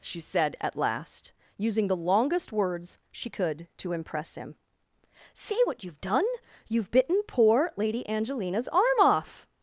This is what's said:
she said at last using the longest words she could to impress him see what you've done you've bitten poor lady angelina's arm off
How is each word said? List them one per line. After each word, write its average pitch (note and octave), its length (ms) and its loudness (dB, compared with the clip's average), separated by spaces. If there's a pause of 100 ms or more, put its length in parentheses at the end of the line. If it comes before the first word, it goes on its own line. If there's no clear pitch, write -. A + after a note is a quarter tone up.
she - 180 -10
said D#3 400 0
at - 160 -4
last C3 560 -4 (260)
using G#3 300 0
the F#3 80 2
longest G#3+ 560 0
words F3+ 460 -2 (140)
she - 180 -8
could E3+ 380 -4 (100)
to F3+ 160 -4
impress D#3+ 420 -6
him C#3 200 -10 (800)
see - 320 -4
what - 180 -6
you've E3+ 180 -12
done G#3+ 240 2 (420)
you've A3+ 240 -2
bitten E4+ 360 4
poor A#3 480 4
lady A3 340 -2
angelina's G#3+ 600 -2
arm B4 320 2
off F#3+ 440 2 (180)